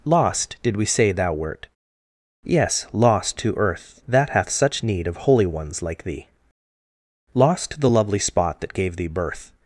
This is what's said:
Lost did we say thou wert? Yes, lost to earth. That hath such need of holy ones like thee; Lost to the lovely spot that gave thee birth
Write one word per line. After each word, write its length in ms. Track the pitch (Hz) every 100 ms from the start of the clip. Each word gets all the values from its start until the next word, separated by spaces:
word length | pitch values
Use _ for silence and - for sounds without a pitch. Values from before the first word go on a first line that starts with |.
Lost 520 | 151 165 110 - - -
did 140 | 123 101
we 80 |
say 260 | 104 - 107
thou 220 | 92 90
wert? 340 | 78 80 - - _ _ _ _ _ _ _
Yes, 440 | - 170 104 - -
lost 460 | 104 120 101 - -
to 140 | 110
earth. 460 | - 101 82 - - -
That 240 | 127 143
hath 180 | 101 90
such 340 | - 139 -
need 240 | 113 95 85
of 100 | 85
holy 300 | - 127 92
ones 360 | 80 76 71
like 220 | 85 82
thee; 240 | 95 73 - _ _ _ _ _ _ _ _ _ _
Lost 360 | 123 139 175 -
to 80 | 156
the 100 | 135
lovely 300 | 117 104 101
spot 420 | - - 87 -
that 120 | -
gave 240 | - 92 87
thee 100 | 85
birth 440 | 80 80 - - _